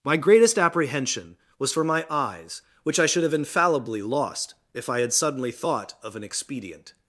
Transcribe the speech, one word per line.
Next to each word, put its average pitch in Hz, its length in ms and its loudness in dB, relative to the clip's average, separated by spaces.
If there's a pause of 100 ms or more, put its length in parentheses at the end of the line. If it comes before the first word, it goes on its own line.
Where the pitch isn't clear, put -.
My 147 140 2
greatest 220 400 6
apprehension 139 800 0 (220)
was 135 120 -2
for 160 140 0
my 160 260 0
eyes, 101 520 -6 (220)
which - 140 -2
I 165 80 6
should 165 180 0
have 156 100 0
infallibly 143 680 0
lost, 113 520 -4 (180)
if - 160 -8
I 123 120 -2
had 120 120 0
suddenly 131 400 0
thought 127 500 -4
of 107 140 -12
an 104 80 -10
expedient. 98 680 -12 (160)